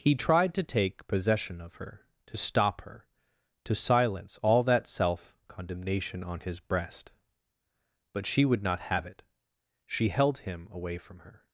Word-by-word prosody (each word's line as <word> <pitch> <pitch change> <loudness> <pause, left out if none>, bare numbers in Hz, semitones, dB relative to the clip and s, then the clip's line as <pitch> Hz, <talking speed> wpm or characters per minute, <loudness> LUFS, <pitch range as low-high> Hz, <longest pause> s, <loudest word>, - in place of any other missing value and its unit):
He 145 -1 +5
tried 170 +6 +4
to 190 - 0
take 100 - -1
possession 100 -2 0
of 85 0 -15
her, - - -14 0.2
to - - -9
stop - - +3
her, - - -18 0.6
to 110 - 0
silence 120 -6 +2
all 115 +3 +6
that 125 -1 +3
self 85 -1 -2
condemnation 90 +1 -5
on 90 -1 -7
his 90 -1 -8
breast. 90 -2 -5 1.0
But 100 0 -5
she 140 +5 +4
would 120 -6 +2
not 90 -2 -1
have - - -2
it; - - -17 0.6
she 110 - 0
held 140 +4 +2
him 90 -5 -10
away 85 -1 -7
from 90 0 -19
her. 80 - -23
95 Hz, 160 wpm, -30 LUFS, 90-125 Hz, 1.0 s, all